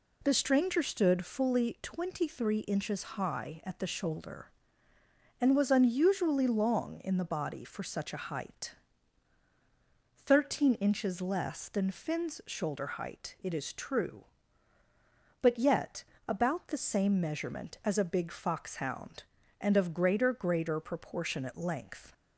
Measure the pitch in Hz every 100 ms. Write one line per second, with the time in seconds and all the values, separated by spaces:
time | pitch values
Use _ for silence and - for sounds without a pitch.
0 | _ _ 277 - - 277 359 349 277 -
1 | 190 180 180 - 262 247 240 - - -
2 | 359 - 311 - 220 214 - 196 196 202
3 | - - 185 131 127 160 190 - 185 -
4 | 175 160 113 71 - _ _ _ _ _
5 | _ _ _ _ 254 269 262 262 254 240
6 | 339 392 339 277 254 214 220 220 - 160
7 | - 185 170 156 143 135 120 - 185 -
8 | - 147 - 135 - _ - - _ _
9 | _ _ _ _ _ _ _ _ _ _
10 | _ _ - 277 277 - 285 233 202 202
11 | 196 180 185 190 151 - - 208 190 -
12 | - 330 339 - - - 160 139 143 -
13 | - - - - 185 165 - - - 262
14 | - - - _ _ _ _ _ _ _
15 | _ _ _ _ 247 240 269 233 - -
16 | - - - 202 240 339 - 302 - 208
17 | 196 196 160 151 123 - - - 220 190
18 | 180 180 165 - 185 160 - - 135 -
19 | - - - _ _ _ 202 202 180 160
20 | 180 208 254 247 175 170 165 160 - 170
21 | - - 165 147 131 - 175 143 104 -
22 | - _ _